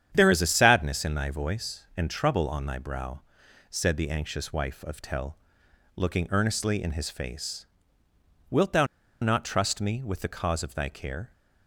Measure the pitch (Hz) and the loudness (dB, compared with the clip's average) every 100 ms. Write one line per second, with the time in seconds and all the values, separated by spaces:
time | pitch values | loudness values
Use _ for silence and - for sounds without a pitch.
0 | _ - 190 185 165 - 117 120 71 69 | _ 6 6 6 2 6 8 8 4 -2
1 | 80 73 69 71 73 107 - - _ - | -2 -2 -2 -4 -4 -4 -6 -14 _ -4
2 | 82 - 151 117 71 71 69 65 65 65 | -4 0 0 2 0 -2 -4 -6 -6 -6
3 | 64 67 _ _ - - _ - 92 78 | -6 -10 _ _ -20 -20 _ 0 0 2
4 | 78 76 76 73 - 78 67 - 78 76 | 0 -2 -4 -6 -4 -4 -4 -6 -12 -12
5 | - 67 69 - _ _ _ _ _ - | -6 -6 -6 -12 _ _ _ _ _ -2
6 | 90 92 85 98 110 - 110 104 85 78 | 0 0 2 2 2 0 0 0 -2 -4
7 | 73 - 65 67 - - - _ _ _ | -6 -6 -8 -8 -10 -10 -16 _ _ _
8 | _ _ _ _ _ 131 190 170 143 _ | _ _ _ _ _ 0 2 2 0 _
9 | _ _ 113 113 - 95 98 - 101 117 | _ _ 0 0 0 0 0 -2 -2 -2
10 | 127 92 - - 87 82 76 - 69 - | -4 -4 -4 -2 -2 -2 -4 -6 -6 -6
11 | 69 67 107 _ _ _ | -8 -8 -10 _ _ _